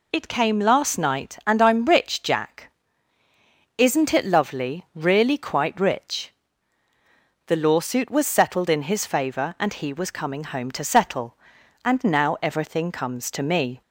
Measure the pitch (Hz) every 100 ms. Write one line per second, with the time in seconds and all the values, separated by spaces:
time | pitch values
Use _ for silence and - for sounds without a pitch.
0 | _ 320 - - 226 214 208 262 294 -
1 | 147 135 - - - 220 226 226 240 349
2 | - - - 120 - - - _ _ _
3 | _ _ _ _ _ _ _ - 247 311
4 | 311 320 190 170 139 135 127 160 _ 160
5 | 165 196 240 285 - 143 156 - 190 -
6 | - - - _ _ _ _ _ _ _
7 | _ _ _ _ - 165 156 160 - 247
8 | - 277 285 - 180 180 175 151 143 208
9 | - 156 135 131 139 - 208 - 147 139
10 | 185 - 151 139 151 135 123 - 147 -
11 | - 135 117 _ _ _ _ _ 240 254
12 | 214 147 147 - 160 156 151 160 175 -
13 | 127 123 - - 143 175 127 127 _